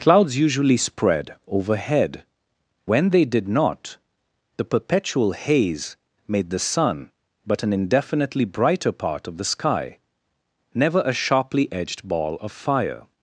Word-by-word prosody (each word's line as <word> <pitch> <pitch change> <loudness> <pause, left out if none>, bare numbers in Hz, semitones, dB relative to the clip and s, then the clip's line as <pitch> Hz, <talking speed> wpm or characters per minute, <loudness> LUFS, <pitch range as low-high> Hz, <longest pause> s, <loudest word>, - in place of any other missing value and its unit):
Clouds 170 -4 +6
usually 140 -3 +4
spread - - 0
overhead, 100 0 0 0.7
when 180 - +4
they 180 -3 +6
did 115 -6 -1
not, 100 - -1 0.6
the - - -2
perpetual 150 - 0
haze 90 - 0 0.3
made 100 -4 -2
the 90 - -2
sun - - 0 0.4
but - - -1
an 105 -2 0
indefinitely 135 - +1
brighter 100 - +1
part - - -6
of 85 - -12
the 100 - -7
sky, - - -1 0.8
never 160 +9 +3
a 130 - +1
sharply 135 +2 +1
edged 90 -3 -6
ball 80 -1 -3
of 105 -1 -9
fire. 135 +2 -2
125 Hz, 130 wpm, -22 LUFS, 95-140 Hz, 0.8 s, Clouds